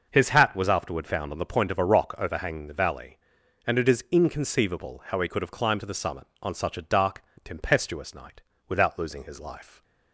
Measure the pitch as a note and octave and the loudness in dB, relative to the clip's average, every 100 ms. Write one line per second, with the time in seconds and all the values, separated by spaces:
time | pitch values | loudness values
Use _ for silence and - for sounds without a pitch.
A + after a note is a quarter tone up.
0 | _ C#3+ B2+ D3 C#3 F#2+ F#2 F2+ - E2 | _ 2 4 6 4 2 2 2 0 -8
1 | D2+ F2 C#2+ D2+ F2 B2+ G2 F#2+ F2+ G2+ | -4 -4 -4 -6 -2 0 0 0 4 4
2 | - - F#2 D#2+ F2+ D#2+ D2 D2+ F#2 C2+ | 4 -6 -4 -4 -6 -8 -10 -2 -2 -2
3 | B1 _ _ _ _ _ - A#2+ B2 A#2+ | -14 _ _ _ _ _ -2 2 4 2
4 | - F3 E3+ D3+ C#3 - G2+ E2+ C#2+ B1+ | 2 4 4 0 -2 0 0 -2 -8 -14
5 | - F#2+ F2+ - F2+ - A2+ G#2 G2+ F#2+ | -6 -4 -2 -4 -6 -2 -2 0 -2 -2
6 | D#2+ C#2 - _ G2+ F2 E2+ - E2 G2+ | -6 -6 -16 _ -8 -4 -4 -6 2 2
7 | F#2+ - _ _ - E2 - C#3+ - D2+ | 2 -2 _ _ -16 -12 0 0 0 -8
8 | - C#2+ C#2 - _ _ _ F#2 F2+ - | -10 -16 -20 -20 _ _ _ 2 2 0
9 | E2 C#2+ C#2 C#2 - - - - _ _ | -8 -8 -14 -14 -14 -14 -20 -20 _ _
10 | _ | _